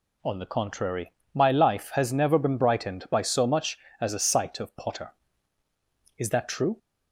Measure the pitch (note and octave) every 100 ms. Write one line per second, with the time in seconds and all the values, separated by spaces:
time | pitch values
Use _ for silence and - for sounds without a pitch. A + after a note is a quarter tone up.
0 | _ _ - G2 F#2 - G#2 - G2 F#2
1 | E2+ _ _ C#3 C3+ C3+ D3+ G2+ - -
2 | B2+ C3+ D3 D#3+ C#3 B2+ A#2+ A#2 G2+ F#2
3 | - G#2+ G2 - B2 D#3 - - - -
4 | A2 G2+ - B2+ F#2 - G#2 - - -
5 | - _ _ _ _ _ _ _ _ _
6 | _ - A2+ B2 - - D3 A3+ _ _
7 | _